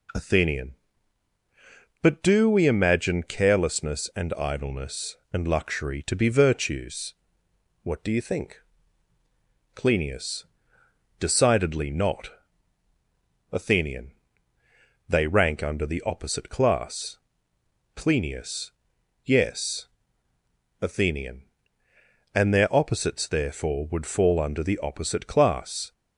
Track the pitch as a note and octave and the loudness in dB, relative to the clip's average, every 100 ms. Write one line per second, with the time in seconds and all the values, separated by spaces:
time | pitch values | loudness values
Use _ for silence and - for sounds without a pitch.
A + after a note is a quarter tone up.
0 | - F#2 - F#2+ E2+ C#2 C2 - _ _ | -8 -10 0 2 2 -2 -8 -16 _ _
1 | _ _ _ _ _ _ - - _ _ | _ _ _ _ _ _ -20 -20 _ _
2 | - C#3+ F3 G#3 A3 G#3 D#3 A2 F2+ F2 | 2 4 2 4 4 4 4 4 4 4
3 | - F2 - - G2 G2+ E2 - D#2 D2 | 2 -2 -4 2 4 4 2 -2 -6 -6
4 | - - F2 - D2 C#2+ C#2 C2+ C2+ - | -8 -6 -6 -4 -4 -4 -6 -8 -8 -10
5 | - - _ F2+ E2 D#2+ - - D2 C#2 | -12 -14 _ -4 0 0 -2 -8 -6 -8
6 | - F#2 A2+ B2 C#3 A#2+ - C2+ B1 - | -6 0 2 4 4 2 -4 -6 -10 -12
7 | - _ _ _ _ _ _ _ - - | -14 _ _ _ _ _ _ _ -8 -6
8 | - A2 - E3+ - - _ _ _ _ | -2 -2 -2 -6 -6 -14 _ _ _ _
9 | _ _ _ _ _ _ _ - B2+ G#2+ | _ _ _ _ _ _ _ -2 2 2
10 | C#2+ B1+ - - - _ _ _ _ _ | 0 -6 -10 -12 -14 _ _ _ _ _
11 | _ _ E2 - B2+ A2 F2 D#2 C#2+ D2+ | _ _ -2 2 4 4 2 -2 -4 -2
12 | G2 - - - _ _ _ _ _ _ | -2 -2 -12 -20 _ _ _ _ _ _
13 | _ _ _ _ _ - - G2 D2+ B1+ | _ _ _ _ _ -8 0 0 0 -8
14 | B1+ _ _ _ _ _ _ _ _ _ | -14 _ _ _ _ _ _ _ _ _
15 | - E2 D#2 G2+ E2+ D2+ D2 D2+ D2 E2 | -2 0 2 2 2 0 -4 -4 -4 -4
16 | - E2 - - - - B2+ C#2+ B1 - | -4 -8 -8 -8 -8 0 0 0 -4 -12
17 | - - _ _ _ _ _ _ _ - | -14 -16 _ _ _ _ _ _ _ -4
18 | D#3 D3 D#2 C2 - - - _ _ _ | 0 0 -2 -8 -10 -12 -12 _ _ _
19 | _ _ - C3 C2+ - - - - _ | _ _ 2 2 2 -4 -8 -10 -14 _
20 | _ _ _ _ _ _ _ _ G2+ - | _ _ _ _ _ _ _ _ -6 0
21 | F#2+ C#2+ C2 C2 _ _ _ _ _ _ | 0 0 -10 -14 _ _ _ _ _ _
22 | _ _ _ G2 G#2 G2+ G#2 C#3 D#3 G#2+ | _ _ _ 0 4 4 4 2 0 -2
23 | - - - D#2+ C#2+ - D#2+ C#2+ D#2 E2+ | -2 -4 -4 -2 -2 -4 -4 -2 -2 -4
24 | D2+ - F2+ E2+ D2+ D2+ E2 G2+ D2 - | -4 2 4 4 0 -2 -2 -2 -4 -6
25 | D#2+ - - - C3+ C2 - - - _ | -6 -6 -2 2 2 0 -8 -12 -12 _
26 | _ | _